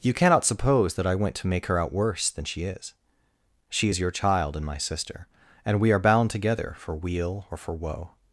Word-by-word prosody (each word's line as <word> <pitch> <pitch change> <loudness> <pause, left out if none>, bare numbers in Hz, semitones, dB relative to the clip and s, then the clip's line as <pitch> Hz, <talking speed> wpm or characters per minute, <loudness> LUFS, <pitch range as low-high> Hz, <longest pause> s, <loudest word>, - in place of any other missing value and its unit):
You 125 0 +2
cannot 175 +4 +6
suppose 125 +4 +3
that 95 - -2
I 90 0 +2
went 100 0 -1
to - - -5
make 90 -1 -2
her 90 -2 +2
out 85 - -3
worse 100 -3 +1
than - - -10
she 80 - -5
is. 95 0 -8 0.8
She 110 - +1
is 100 -3 +1
your 90 0 -1
child, 90 -5 +1
and 75 0 -6
my 75 0 -7
sister; 75 - -5 0.4
and 105 0 +1
we 110 0 +5
are 100 - +5
bound 110 +3 +5
together 110 +1 -2
for - - -8
weal 90 +3 -5
or 85 - -8
for 85 - -8
woe." 85 +1 -9
95 Hz, 225 wpm, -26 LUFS, 85-110 Hz, 0.8 s, cannot